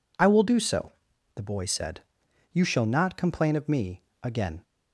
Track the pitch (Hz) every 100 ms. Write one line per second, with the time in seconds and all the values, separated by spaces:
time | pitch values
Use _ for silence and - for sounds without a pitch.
0 | _ - 190 214 208 240 - - - _
1 | _ _ _ - 101 101 90 - 82 80
2 | _ _ _ _ _ 170 180 151 113 135
3 | 185 - 180 - 156 151 147 147 92 90
4 | _ _ 123 117 92 82 _ _ _